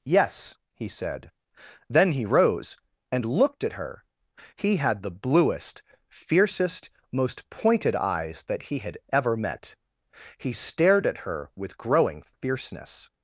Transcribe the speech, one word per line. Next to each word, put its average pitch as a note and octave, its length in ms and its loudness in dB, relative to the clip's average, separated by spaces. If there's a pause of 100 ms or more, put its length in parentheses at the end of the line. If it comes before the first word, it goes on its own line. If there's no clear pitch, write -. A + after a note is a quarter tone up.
"Yes," - 520 0 (180)
he A2 140 -8
said. D2+ 420 -8 (580)
Then D#3+ 260 4
he C3 120 -2
rose A#2+ 500 2 (360)
and B2 120 0
looked E3+ 400 0
at B2 100 -2
her. D#2 300 -10 (520)
He G3+ 220 0
had A2+ 260 0
the G2 80 -4
bluest, B2+ 720 0 (260)
fiercest, - 800 0 (220)
most B2+ 400 -4
pointed A3 460 2
eyes E2 480 -4
that - 200 -6
he C#3+ 140 -6
had G2 200 -8 (140)
ever B2 240 2
met. G#2 400 -6 (600)
He - 160 -6
stared F#3+ 520 4
at A2 120 0
her D#2 360 -8
with F#2+ 220 -8
growing A2+ 480 2 (160)
fierceness. - 720 -8 (140)